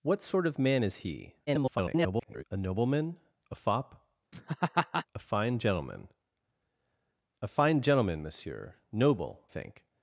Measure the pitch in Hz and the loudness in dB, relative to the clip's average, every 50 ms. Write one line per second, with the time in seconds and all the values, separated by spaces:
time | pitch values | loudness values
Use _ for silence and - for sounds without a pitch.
0 | _ 143 196 202 - - - 190 175 165 143 - 135 131 135 131 113 98 - - | _ 0 0 0 -2 0 0 2 2 2 2 2 2 4 4 4 2 2 0 -4
1 | - 90 76 55 50 - _ _ _ 147 143 147 135 131 - - 92 - - 165 | -8 -8 -8 -8 -12 -18 _ _ _ -2 0 2 2 0 0 0 -2 2 2 2
2 | 175 92 185 117 - - - - - _ 98 98 95 92 92 107 120 127 139 151 | 2 2 0 -2 -4 -4 -14 -14 -10 _ -6 -4 -2 -2 0 2 2 2 2 0
3 | 156 165 175 - _ _ _ _ _ _ - - - 107 104 123 139 - - - | -2 -4 -6 -12 _ _ _ _ _ _ -20 -4 -2 0 0 0 -4 -8 -16 -20
4 | _ _ _ _ _ _ - - - - - _ 180 165 - 175 - _ - 160 | _ _ _ _ _ _ -20 -20 -10 -10 -4 _ -2 0 0 -2 -2 _ -4 -6
5 | - _ _ - - - - 104 107 120 123 113 - 110 95 85 69 62 50 50 | -6 _ _ -16 -8 -4 -2 0 0 0 -2 0 0 0 0 0 -4 -8 -12 -14
6 | - - _ _ _ _ _ _ _ _ _ _ _ _ _ _ _ _ _ _ | -16 -20 _ _ _ _ _ _ _ _ _ _ _ _ _ _ _ _ _ _
7 | _ _ _ _ _ _ _ _ - 101 - - 147 156 160 143 120 143 143 135 | _ _ _ _ _ _ _ _ -10 -4 2 2 4 4 4 4 4 4 4 4
8 | 113 92 82 76 76 78 - - - 82 65 52 50 - - _ _ _ - 107 | 4 2 -2 -4 -6 -10 -10 -10 -12 -12 -10 -10 -12 -16 -18 _ _ _ -2 2
9 | 127 147 139 90 78 - - - _ _ - 82 - - - - _ _ _ _ | 4 4 2 2 -2 -8 -8 -16 _ _ -12 -12 -12 -12 -16 -20 _ _ _ _